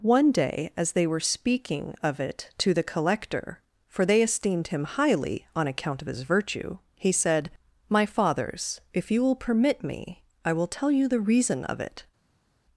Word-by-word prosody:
One 255 +7 +6
day, 160 - -1
as 165 -1 0
they 175 -2 +3
were 160 0 -1
speaking 245 - -1
of 150 -3 -1
it 135 -1 -6
to 190 - +3
the 170 - +2
collector, 175 +6 -3 0.3
for 190 - 0
they 210 +4 +6
esteemed 200 -7 0
him 150 -4 -3
highly 275 - 0
on 160 -2 0
account 135 +1 -5
of - - -13
his 125 - -7
virtue, 190 +3 -1 0.2
he 190 - +1
said, 160 -3 +2 0.4
"My 210 0 +5
fathers, 205 0 -1
if 180 +4 -2
you 235 +3 +3
will 260 -1 +3
permit 245 +3 +1
me, 185 -2 -9 0.2
I 165 - +1
will 170 +2 0
tell 285 +8 -2
you 270 -1 +4
the 250 -3 +1
reason 235 +4 +2
of - - -5
it. - - -10
190 Hz, 180 wpm, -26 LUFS, 165-240 Hz, 0.4 s, One